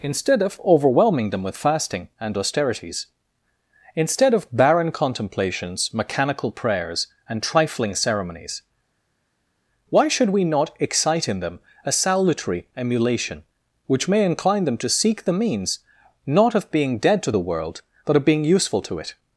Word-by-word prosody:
Instead 195 - +1
of 195 +1 -2
overwhelming 145 - +4
them 95 -1 -5
with 95 0 -6
fasting 145 - -2
and 110 -2 -6
austerities; 100 -1 -2 0.9
instead 165 +12 +3
of 215 -7 +1
barren 160 +7 +4
contemplations, 100 - -3
mechanical - - -2
prayers, 85 -1 -2 0.2
and 110 -1 -6
trifling 150 -10 +1
ceremonies; 90 -3 -3 1.3
why 285 - +5
should 265 -7 +2
we 195 -1 +2
not 155 -1 0
excite 160 0 +1
in 100 -5 -4
them 85 0 -7 0.3
a - - -3
salutary 185 - +1
emulation, 120 -9 -2 0.4
which 130 +4 0
may 205 +2 +3
incline 190 +3 +1
them 135 -8 -1
to 125 - -4
seek 215 - +2
the 190 - +1
means, 180 - -1 0.5
not 215 - +4
of 205 - -1
being 140 -7 0
dead 205 - +3
to - - -3
the - - +1
world, 85 -2 -5 0.2
but 150 -1 +3
of 140 - +1
being 155 -1 +4
useful 180 +5 +2
to - - -8
it? - - -10
145 Hz, 150 wpm, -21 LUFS, -, 1.3 s, why